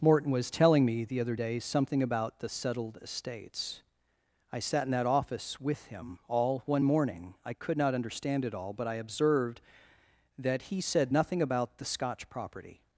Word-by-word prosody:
Morton 155 -2 +6
was 125 -1 0
telling 160 0 +7
me 115 -2 +1
the 125 +3 -3
other 120 0 -1
day 115 0 -2
something 140 +3 +1
about 115 -3 -1
the 115 - -6
settled 120 -4 -4
estates. - - -6 0.7
I - - -4
sat 145 -3 +1
in 130 - -4
that 125 -1 +1
office 130 -2 0
with 145 +2 -3
him 90 -7 -13
all 120 +2 +1
one 145 -1 +3
morning. 125 - +1
I 120 - -6
could 165 +3 -3
not 140 -3 +3
understand 130 +3 -2
it 115 - -3
all, 95 +1 -7
but 120 +1 -4
I 115 - -2
observed 120 +2 +1 0.7
that 130 -1 -1
he 190 +4 -4
said 140 -6 +2
nothing 160 +4 +3
about 125 -5 0
the - - -10
Scotch - - -3
property. - - -11
125 Hz, 180 wpm, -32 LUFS, 115-145 Hz, 0.7 s, telling